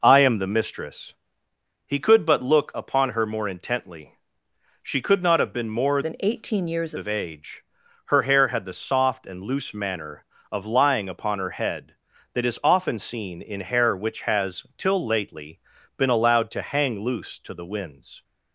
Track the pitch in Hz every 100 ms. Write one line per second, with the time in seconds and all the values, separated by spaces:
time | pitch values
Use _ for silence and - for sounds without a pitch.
0 | 120 139 135 110 95 110 110 - 76 -
1 | - _ _ _ _ _ _ _ _ 143
2 | 175 226 160 131 127 151 - 120 - 135
3 | 131 113 107 110 104 90 - 123 95 82
4 | 73 _ _ _ _ _ _ _ - 131
5 | 123 196 175 165 113 120 113 110 139 143
6 | 156 - 196 233 - 208 170 165 160 160
7 | 104 107 87 76 - - _ _ _ _
8 | - 143 123 139 135 120 92 - - 131
9 | 131 123 104 92 101 135 - 104 98 90
10 | 76 76 _ _ _ 104 104 120 143 127
11 | 95 90 107 101 92 - 110 82 - _
12 | _ _ _ 127 120 - 147 180 160 117
13 | - 120 98 87 110 101 90 123 120 95
14 | 110 - - 107 95 - - - 190 196
15 | 123 110 104 78 76 - _ _ _ -
16 | 131 117 117 117 110 110 - 143 139 104
17 | 113 117 - - - 87 87 104 85 69
18 | - - _ _ _